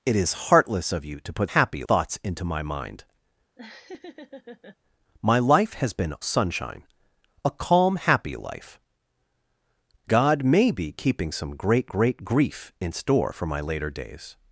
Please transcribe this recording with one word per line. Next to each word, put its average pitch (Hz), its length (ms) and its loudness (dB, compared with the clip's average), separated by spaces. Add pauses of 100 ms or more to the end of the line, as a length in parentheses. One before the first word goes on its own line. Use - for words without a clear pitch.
It 120 120 2
is - 340 0
heartless 113 420 4
of 76 140 -4
you 73 140 -10
to - 140 -12
put - 180 -2
happy 139 400 0
thoughts 117 420 0
into 90 200 -4
my 82 180 -4
mind. 67 440 -8 (2250)
My 113 160 4
life 147 360 4
has 120 200 -4
been 78 280 -4
sunshine, - 640 -2 (600)
a 139 80 2
calm 185 460 2
happy 131 400 0
life. - 420 -14 (1300)
God 135 380 2
may 214 260 6
be 82 220 -4
keeping 90 400 -2
some 71 240 -8
great 113 360 0
great 113 360 0
grief 117 560 -2
in 85 120 -4
store 120 420 0
for - 140 -4
my 73 140 -2
later 76 280 -4
days. 73 480 -12 (140)